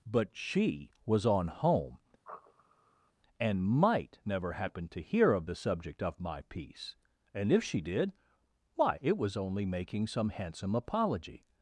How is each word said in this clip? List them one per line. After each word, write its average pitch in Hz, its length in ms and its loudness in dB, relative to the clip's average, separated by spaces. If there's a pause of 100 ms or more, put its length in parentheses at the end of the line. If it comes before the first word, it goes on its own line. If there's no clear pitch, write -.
But 110 260 2
she 160 600 -2 (140)
was 110 200 2
on 98 220 4
home, 85 520 0 (1400)
and 101 240 2
might 131 640 2
never 90 280 -2
happen 90 360 -6
to 90 120 -8
hear 202 300 4
of 85 160 0
the 82 100 -4
subject 85 460 -4
of 90 180 -4
my 82 240 -6
piece, - 520 -12 (380)
and 104 180 0
if 214 120 4
she - 180 -2
did, 104 320 -2 (600)
why, - 260 0
it 190 160 0
was 104 200 -2
only 98 280 -2
making 92 420 -2
some 110 220 -2
handsome 98 460 -4
apology. 123 680 -2 (180)